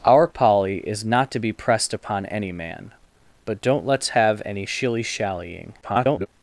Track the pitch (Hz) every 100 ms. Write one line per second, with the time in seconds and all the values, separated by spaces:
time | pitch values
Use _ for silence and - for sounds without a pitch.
0 | - 135 170 - 117 101 98 98 - 104
1 | 110 120 135 123 110 107 - 113 - 104
2 | - 101 98 107 95 87 82 - - _
3 | _ _ _ _ - 104 127 135 98 135
4 | - 120 110 107 - 101 98 - 127 117
5 | 113 - 101 90 87 87 82 - - 101
6 | 131 151 196 _